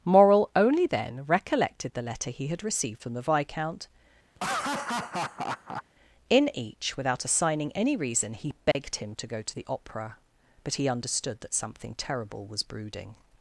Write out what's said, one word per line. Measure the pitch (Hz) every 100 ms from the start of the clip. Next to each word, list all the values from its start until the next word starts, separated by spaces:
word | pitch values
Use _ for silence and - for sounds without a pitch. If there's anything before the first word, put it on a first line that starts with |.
Morrel | 175 185 202 202 208
only | 175 220 311 359
then | 113 117 123 139
recollected | 180 - 285 156 _ 135
the | -
letter | 120 110 135
he | 120 139
had | 170
received | 214 - 113 104
from | 123
the | 120
viscount, | 127 151 143 - 156 170 - _ _ _ _ _ - 659 359 285 277 240 - 185 160 - - - - - _ _ _ _ _
in | 254 294
each, | - 110 - - -
without | 131 123
assigning | - - 165 151 147
any | - 240 269
reason, | 131 117 -
he | 135 151 -
begged | - 139 - -
him | 107
to | 113 120
go | 113
to | 107
the | - -
Opera, | 131 - 110 110 - _ _ _ _
but | 147 -
he | 135
understood | 123 123 - 135 110
that | -
something | - 113 - 113 113
terrible | - 131 107 107 101
was | 110
brooding. | - 110 107 101 101 110 _ _